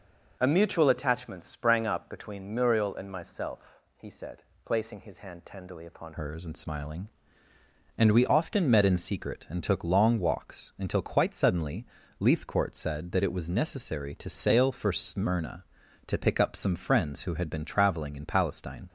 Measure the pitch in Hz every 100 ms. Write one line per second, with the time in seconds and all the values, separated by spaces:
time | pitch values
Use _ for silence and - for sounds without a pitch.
0 | _ _ _ _ 127 170 208 - 147 127
1 | 139 120 - 92 - - 117 117 110 87
2 | - 98 - 101 98 113 123 113 104 -
3 | 98 95 - - 87 64 - _ _ _
4 | 107 - 76 60 _ _ - 113 107 101
5 | 110 90 98 87 - 98 92 85 82 -
6 | 82 85 73 80 87 78 - 76 73 80
7 | 104 _ _ _ _ _ _ _ _ -
8 | 110 107 123 143 - 202 160 113 98 92
9 | - 101 - - - 87 - 95 85 92
10 | 110 117 87 62 - - - - 95 98
11 | - - 185 - 127 90 76 78 - -
12 | _ _ 104 160 - - - - - 76
13 | 85 90 90 92 82 92 160 - - 78
14 | 69 73 90 - - 113 131 - 104 -
15 | - - 90 90 73 90 - _ _ _
16 | - - 113 - 104 - 98 87 - 127
17 | 78 71 - 82 85 80 76 - 101 82
18 | 73 71 76 98 82 - - 67 90